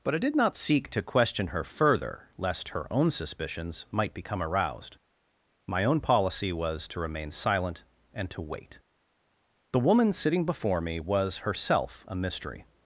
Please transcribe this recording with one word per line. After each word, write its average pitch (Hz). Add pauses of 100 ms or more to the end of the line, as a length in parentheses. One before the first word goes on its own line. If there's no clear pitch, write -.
But 139
I 160
did 277
not 240
seek -
to 104
question 113
her 82
further, 80
lest 90
her -
own 147
suspicions 80
might 104
become 92
aroused. 80 (720)
My 92
own 147
policy 101
was 82
to -
remain 78
silent 90 (300)
and 92
to -
wait. - (960)
The 131
woman 208
sitting 170
before 107
me 82
was 98
herself -
a -
mystery. 90 (200)